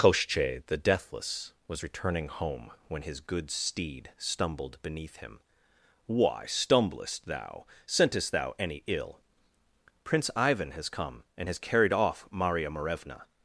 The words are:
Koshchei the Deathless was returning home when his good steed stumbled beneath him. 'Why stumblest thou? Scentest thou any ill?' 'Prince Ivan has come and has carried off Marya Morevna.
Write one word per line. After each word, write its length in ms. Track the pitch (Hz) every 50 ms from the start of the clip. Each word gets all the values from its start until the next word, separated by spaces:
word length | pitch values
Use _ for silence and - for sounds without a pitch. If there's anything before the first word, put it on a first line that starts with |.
Koshchei 640 | - 98 90 - - - - 82 71 64 64 65 -
the 120 | - 78
Deathless 760 | 78 - 101 95 95 - - - 55 - - - - - - _ _ _
was 180 | - 82 80 -
returning 460 | 76 - - - 95 85 82 78 71
home 420 | - - 82 78 69 60 57 57 - _ _
when 140 | _ 82 76
his 180 | 71 82 73 69
good 320 | - - 92 87 78 73
steed 600 | - - - - - - 87 78 69 - 117 - -
stumbled 640 | _ - - - - - 85 78 69 67 65 - -
beneath 360 | - 85 78 80 78 78 -
him. 240 | - - 57 53 - _ _ _ _ _ _ _ _ _ _ _ _ _
'Why 400 | - 113 120 110 69 60 - -
stumblest 800 | - - - - - 135 123 113 92 - 53 50 - - - -
thou? 400 | - 76 65 50 50 50 50 - _ - - _
Scentest 420 | - - - 180 143 - 98 - -
thou 240 | - 80 67 67 - -
any 240 | 98 85 76 71 _
ill?' 360 | - 95 76 - - - - _ _ _ _ _ _ _ _ _ _ _ _ _ - _ _ _
'Prince 260 | - - 156 143 - -
Ivan 380 | 113 120 139 139 101 82 69 -
has 140 | 80 76
come 360 | - - - 82 69 62 57 - _ _
and 140 | - 90
has 100 | 90 85
carried 360 | - - - 123 117 110 95 98
off 340 | 98 110 87 76 - - -
Marya 400 | 101 92 92 90 87 85 78 73
Morevna. 560 | 78 76 73 80 82 78 - 71 64 - - _ _ _